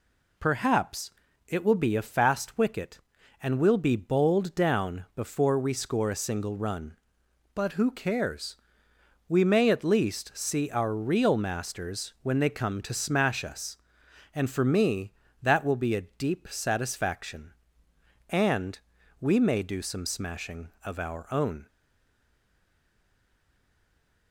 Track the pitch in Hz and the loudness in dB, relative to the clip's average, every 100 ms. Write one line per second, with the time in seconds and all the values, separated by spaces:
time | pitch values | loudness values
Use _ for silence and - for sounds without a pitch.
0 | _ _ _ _ 156 135 254 202 - - | _ _ _ _ -2 0 2 2 0 -8
1 | - _ _ _ _ 170 185 214 139 107 | -12 _ _ _ _ -2 2 2 2 0
2 | 107 - 123 139 - - 214 - 85 - | -2 4 4 4 -4 0 0 -2 -10 -16
3 | _ _ - _ 131 131 175 226 151 113 | _ _ -20 _ -4 2 4 4 2 0
4 | 92 135 151 185 185 - 170 117 92 90 | 0 2 4 2 0 0 2 2 -2 -6
5 | 90 - 113 - 139 135 131 131 - 113 | -10 -10 -8 0 2 2 0 -4 -2 -2
6 | 107 98 - 107 104 101 107 90 78 85 | 0 -2 -4 -4 -4 -4 -4 -4 -8 -16
7 | _ _ _ _ _ - 202 170 247 - | _ _ _ _ _ -4 -4 0 0 0
8 | 180 233 120 73 - - _ _ _ _ | -4 0 -2 -4 -12 -14 _ _ _ _
9 | _ _ _ 175 185 214 233 175 156 170 | _ _ _ 4 6 6 6 4 2 2
10 | 113 - - - - 147 143 117 113 107 | 2 -2 -12 -8 -4 -2 -2 0 0 -2
11 | 110 196 247 123 98 87 87 - 87 98 | 0 2 4 4 0 -4 -6 -8 -8 -8
12 | - _ 131 131 147 147 110 98 - 117 | -10 _ -2 2 2 0 -4 -4 -6 -6
13 | - 143 135 123 85 - - - _ _ | -2 0 0 -2 -8 -10 -12 -14 _ _
14 | _ - - 151 131 135 127 180 202 98 | _ -20 -12 -4 -2 2 2 4 4 0
15 | 98 _ _ _ 123 156 143 131 123 104 | -6 _ _ _ 2 2 2 0 2 0
16 | 90 _ 139 185 - - - 110 131 - | -4 _ -4 -4 -8 -6 -2 -2 -2 -2
17 | 95 85 - 82 76 _ _ _ _ _ | -4 -4 -12 -14 -18 _ _ _ _ _
18 | _ _ _ 175 208 113 92 - _ _ | _ _ _ 0 2 0 -4 -10 _ _
19 | _ _ 131 220 226 110 92 95 - 95 | _ _ 2 4 4 2 -2 -4 -4 -6
20 | 90 - 90 85 - 85 82 _ - 87 | -6 -6 -8 -8 -10 -12 -14 _ -10 -6
21 | 82 82 - 135 131 78 - _ _ _ | -6 -8 -4 -2 -2 -4 -14 _ _ _
22 | _ _ _ _ _ _ _ _ _ _ | _ _ _ _ _ _ _ _ _ _
23 | _ _ _ _ _ _ _ _ _ _ | _ _ _ _ _ _ _ _ _ _
24 | _ _ _ | _ _ _